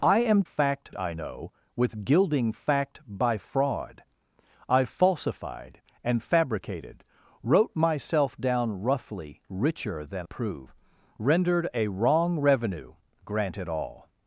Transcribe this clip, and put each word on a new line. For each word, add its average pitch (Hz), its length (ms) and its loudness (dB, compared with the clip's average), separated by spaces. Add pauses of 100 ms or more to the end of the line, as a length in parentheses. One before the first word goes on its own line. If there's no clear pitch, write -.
I 180 200 4
am 214 220 4
fact, - 540 -2
I 87 180 -4
know, 78 380 -8 (220)
with 110 300 -2
gilding 143 480 2
fact - 540 -2
by 110 320 0
fraud; 123 640 -2 (680)
I 131 160 4
falsified 76 960 -2 (240)
and 120 180 0
fabricated, 101 800 -2 (400)
wrote 170 320 2
Myself 156 640 0
down 120 460 0
roughly 101 680 -4
richer 95 560 -2
than 87 240 -8
prove, 85 520 -8 (420)
Rendered 170 560 2
a 110 140 0
wrong 147 540 2
revenue, 113 540 2 (300)
grant 104 320 -2
it 87 120 -6
all! 69 400 -6 (180)